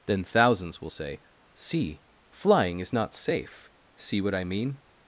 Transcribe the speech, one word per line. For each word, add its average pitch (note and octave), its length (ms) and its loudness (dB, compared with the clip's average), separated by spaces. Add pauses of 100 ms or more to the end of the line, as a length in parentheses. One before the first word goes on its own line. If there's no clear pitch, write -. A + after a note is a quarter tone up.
Then G2 180 0
thousands G#2 580 2
will D#2+ 80 -10
say, D2 340 -8 (320)
'See! F2+ 500 -4 (280)
Flying G#2 480 2
is F2+ 140 -6
not A2+ 220 -2
safe!' - 540 -4 (280)
See - 240 -2
what G2 140 0
I F#2 100 -2
mean?" A2 340 -4 (300)